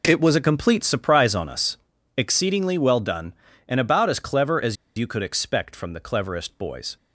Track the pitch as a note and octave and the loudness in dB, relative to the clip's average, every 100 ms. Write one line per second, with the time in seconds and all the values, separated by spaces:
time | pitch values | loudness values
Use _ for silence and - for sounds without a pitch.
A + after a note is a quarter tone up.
0 | - D#3+ D#3+ D3+ D3 D3+ - A#3 - C3 | 4 4 4 4 2 2 2 2 0 -2
1 | - D3+ A#2+ G2 D#2 B1+ - - _ _ | 4 4 4 2 -4 -6 -6 -6 _ _
2 | _ - B2 - F#3 G3 F#3 F3+ C3 B2 | _ -4 -2 0 0 0 0 2 2 2
3 | G2+ E2+ E2 - _ _ - B2+ A#2 E3 | 0 -6 -8 -14 _ _ -4 -2 2 2
4 | A3+ C3 - C#3 C#3+ D#3+ A#2 G#2 _ - | 2 -2 -2 0 0 0 -2 -6 _ -8
5 | A#2 A2 G2 - - A3+ - - F2+ E2 | -4 -4 -4 -6 -2 -4 -4 -10 -10 -10
6 | - A2 F#2+ F2 - _ F2+ B1+ - - | -6 -4 -4 -8 -8 _ -10 -8 -14 -16
7 | _ | _